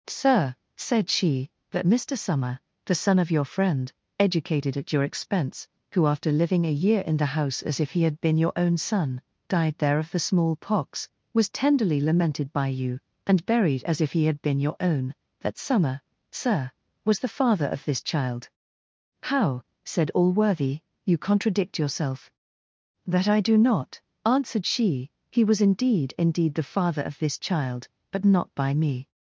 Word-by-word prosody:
"Sir," 235 - +2 0.2
said 220 -7 0
she, 140 -6 +1 0.2
"that 180 -1 -1
Mister 240 +8 +2
Summer, 135 - -3 0.2
the 185 - +1
son 190 +3 +3
of 175 -1 0
your 150 -3 +2
friend, 145 -6 -1 0.3
educated 165 -7 +1
at 140 - -6
your 140 -2 +3
expense, 145 +1 -3 0.3
who, 175 -6 +4
after 150 +1 0
living 170 +3 +2
a 160 - 0
year 195 +8 +2
in 160 -3 -1
the 150 0 -1
house 140 -4 -1
as 150 -1 -3
if 150 -3 -1
he 175 - +1
had 160 -2 0
been 160 -1 +2
your 165 +1 +2
own 175 -1 +2
son, 155 - -2 0.3
died 165 -4 +1
there 145 0 +2
of 160 +1 -5
the 180 - -1
small 165 -1 +2
pox, 210 +7 -3 0.2
was 225 -3 +3
tenderly 225 - +2
lamented 155 -2 +1
by 140 -2 0
you, 130 -1 -3 0.3
and 190 -3 +3
buried 185 - +2
as 165 -1 -1
if 155 - 0
he 160 -3 +2
had 155 -2 0
been 140 -2 0
your 145 +2 -1
own; 145 -7 0 0.3
that - - -4
Summer, 155 - 0 0.3
sir, 160 - -1 0.3
was 215 -2 +3
the 255 - -2
father 225 - +1
of 140 - -6
this 140 -4 -1
child." 125 -5 -3 0.7
"How!" 155 - 0 0.2
said 160 -5 -1
Allworthy; 180 -6 +2 0.2
"you 175 -3 +3
contradict 200 0 0
yourself." 140 -2 -3 0.8
"That 180 +2 +1
I 210 0 +4
do 220 +2 +4
not," 215 - +2 0.2
answered 235 -4 +1
she; 150 - 0 0.2
"he 235 - +4
was 215 -1 +3
indeed 200 - +2
indeed 165 -2 +1
the 160 - -1
father 170 -1 -1
of 145 0 -7
this 150 -3 -1
child, 130 -8 -3 0.2
but 195 +1 -4
not 195 -3 +4
by 135 0 0
me." 140 -4 -1
165 Hz, 175 wpm, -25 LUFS, 145-195 Hz, 0.8 s, who